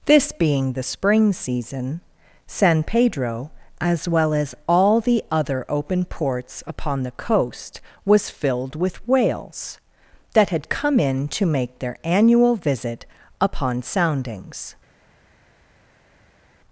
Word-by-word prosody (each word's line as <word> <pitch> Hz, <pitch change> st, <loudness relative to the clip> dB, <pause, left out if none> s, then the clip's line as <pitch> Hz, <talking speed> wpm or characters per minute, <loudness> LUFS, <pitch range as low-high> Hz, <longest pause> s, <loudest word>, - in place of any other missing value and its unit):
This 295 Hz, -2 st, +6 dB
being 140 Hz, -5 st, 0 dB
the 130 Hz, -, -4 dB
spring 205 Hz, +10 st, +3 dB
season, 130 Hz, -, -5 dB, 0.5 s
San 170 Hz, -6 st, +3 dB
Pedro, 150 Hz, -, 0 dB, 0.3 s
as 175 Hz, -1 st, -1 dB
well 160 Hz, -2 st, +2 dB
as 150 Hz, -3 st, -2 dB
all 190 Hz, +6 st, +5 dB
the 230 Hz, 0 st, +1 dB
other 145 Hz, -5 st, -1 dB
open 165 Hz, +5 st, -1 dB
ports 130 Hz, -7 st, -5 dB
upon 140 Hz, -3 st, -4 dB
the 125 Hz, -, -5 dB
coast, 125 Hz, -, -2 dB, 0.2 s
was 210 Hz, 0 st, +4 dB
filled 130 Hz, -1 st, -3 dB
with 185 Hz, +6 st, -4 dB
whales, 260 Hz, 0 st, 0 dB, 0.6 s
that 215 Hz, -3 st, +5 dB
had 160 Hz, -5 st, -4 dB
come 290 Hz, -2 st, +2 dB
in 135 Hz, -1 st, 0 dB
to 200 Hz, -, 0 dB
make 130 Hz, -6 st, -2 dB
their 125 Hz, -1 st, -6 dB
annual 235 Hz, +7 st, +5 dB
visit 130 Hz, -, -4 dB, 0.4 s
upon 125 Hz, -1 st, -1 dB
soundings. 135 Hz, -, -3 dB
155 Hz, 120 wpm, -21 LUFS, 130-200 Hz, 0.6 s, This